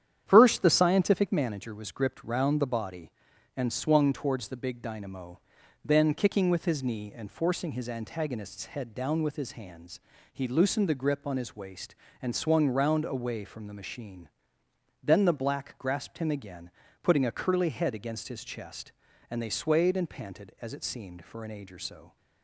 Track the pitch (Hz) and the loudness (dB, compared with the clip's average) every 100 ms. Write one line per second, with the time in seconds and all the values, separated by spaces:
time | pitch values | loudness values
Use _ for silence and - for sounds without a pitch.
0 | _ _ _ 196 240 - 170 - 175 190 | _ _ _ 10 10 8 4 6 6 6
1 | - 190 202 175 123 101 117 107 107 - | 4 2 2 0 0 -4 -8 -10 -12 -2
2 | 131 - 113 123 139 147 135 120 98 90 | -2 -2 -4 0 2 2 0 -2 -4 -10
3 | 80 _ _ _ _ - 123 - - 151 | -16 _ _ _ _ -4 -4 -2 4 4
4 | 143 135 143 131 - 123 127 120 117 110 | 4 2 -2 -2 -4 -6 -6 -6 -8 -8
5 | 98 95 87 87 _ _ - _ - 151 | -8 -10 -12 -16 _ _ -20 _ 2 6
6 | 156 143 202 208 180 175 - 151 127 110 | 6 4 2 4 2 2 0 -2 -2 -4
7 | 104 117 107 - 170 170 170 127 120 117 | -8 -10 -12 -2 -2 -2 -4 -6 -6 -6
8 | 110 160 156 117 101 - - 147 120 107 | -6 -6 -4 -4 -8 -14 -10 -8 -8 -6
9 | 131 160 156 - 131 - 95 82 87 - | -2 0 -2 -4 -8 -10 -14 -16 -18 -20
10 | _ - _ - 127 131 196 - 190 139 | _ -20 _ -6 0 4 4 2 0 0
11 | 135 143 147 131 120 107 95 92 - - | 0 -2 -4 -4 -6 -10 -12 -12 -16 -18
12 | - _ 123 117 156 160 147 127 147 156 | -20 _ -6 -4 2 2 4 2 2 0
13 | 151 135 123 113 98 113 104 101 95 - | -2 -4 -4 -6 -8 -12 -12 -12 -12 -12
14 | 107 92 82 _ _ _ _ _ _ _ | -12 -14 -18 _ _ _ _ _ _ _
15 | 131 170 190 143 135 139 - - 131 139 | 2 4 4 2 -2 -2 -8 -6 -4 -4
16 | - - 160 147 107 87 85 _ - _ | -6 -6 -2 -2 -6 -14 -16 _ -20 _
17 | - 156 127 - - 180 175 113 160 110 | 2 4 2 0 0 2 0 0 -2 -2
18 | 113 113 - 117 - - 85 - - _ | -8 -8 -10 -12 -10 -12 -12 -14 -16 _
19 | _ _ _ 120 117 - - 156 180 185 | _ _ _ -6 -4 -4 2 4 4 2
20 | 170 - 104 95 98 _ 113 151 - 127 | -4 -6 -10 -12 -16 _ -10 -8 -8 -10
21 | 95 87 - 113 110 104 98 90 - 85 | -12 -14 -14 -10 -10 -10 -12 -12 -12 -12
22 | 85 _ _ _ | -20 _ _ _